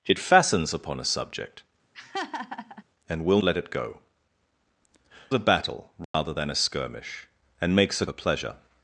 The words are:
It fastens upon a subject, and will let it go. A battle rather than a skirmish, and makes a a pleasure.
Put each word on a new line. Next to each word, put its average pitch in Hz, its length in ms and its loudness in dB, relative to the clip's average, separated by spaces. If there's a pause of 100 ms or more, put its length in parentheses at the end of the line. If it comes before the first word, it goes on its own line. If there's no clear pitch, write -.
It 95 140 2
fastens 107 540 4
upon 73 260 -6
a 64 60 -10
subject, - 580 -6 (1500)
and 80 160 -4
will 98 180 6
let 87 140 2
it - 140 -6
go. 57 280 -6 (1300)
A 123 60 2
battle - 580 0
rather 78 360 -4
than 76 180 -2
a 71 60 -6
skirmish, - 720 -6 (320)
and 87 160 2
makes 98 260 4
a 98 60 0
a 76 40 -8
pleasure. 73 420 -4 (300)